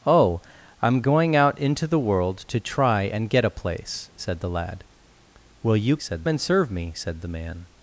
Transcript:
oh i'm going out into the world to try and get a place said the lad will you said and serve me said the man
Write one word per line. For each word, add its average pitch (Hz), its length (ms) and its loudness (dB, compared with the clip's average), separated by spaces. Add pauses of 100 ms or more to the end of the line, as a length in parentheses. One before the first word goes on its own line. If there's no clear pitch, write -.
oh 120 360 4 (400)
i'm 123 200 2
going 156 340 2
out 143 240 4
into 143 260 0
the 160 140 2
world 95 480 0
to 123 120 -2
try 110 520 0
and 107 180 -4
get 123 160 4
a 101 40 2
place - 640 -8
said 87 240 -6
the 92 80 -6
lad 87 380 -6 (760)
will 110 140 2
you 120 220 2
said 82 300 -6
and 156 100 0
serve 175 320 0
me 85 240 -6
said 85 280 -8
the 87 60 -8
man 82 360 -8 (180)